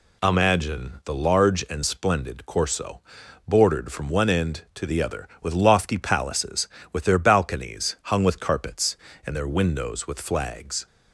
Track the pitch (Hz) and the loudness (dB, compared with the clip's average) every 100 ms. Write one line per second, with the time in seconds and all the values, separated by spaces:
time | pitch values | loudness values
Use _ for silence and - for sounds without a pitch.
0 | _ _ 95 92 95 92 76 67 62 - | _ _ 0 2 4 2 -2 -8 -10 -12
1 | - 69 78 92 101 92 - 76 73 - | -8 -2 2 6 4 4 -6 -6 -6 -2
2 | 95 85 64 60 - 90 76 - - - | -2 -2 -4 -12 -4 -2 0 -2 -8 -14
3 | _ - - - - 107 104 73 60 - | _ -20 -20 -20 2 6 6 4 -6 -8
4 | 71 87 110 87 80 80 - - 85 82 | -2 0 2 2 0 -6 -14 -10 -4 -2
5 | 65 52 - - 85 87 104 107 - 107 | -2 -6 -14 -8 -4 4 6 6 2 -6
6 | - 78 67 - - - - - - 90 | -2 -2 -2 -6 -6 -8 -8 -12 -8 -4
7 | 101 92 87 104 85 71 58 52 - - | 2 4 6 4 2 -8 -10 -8 -8 -8
8 | - 101 95 - - 76 62 - - - | -2 2 2 0 -2 -2 -4 -6 -6 -6
9 | - - - 73 71 78 95 71 60 57 | -20 -14 -8 -6 -2 0 0 0 -6 -8
10 | - 69 - 85 62 57 67 - - _ | -10 -10 -4 -4 -4 -10 -10 -10 -10 _
11 | _ | _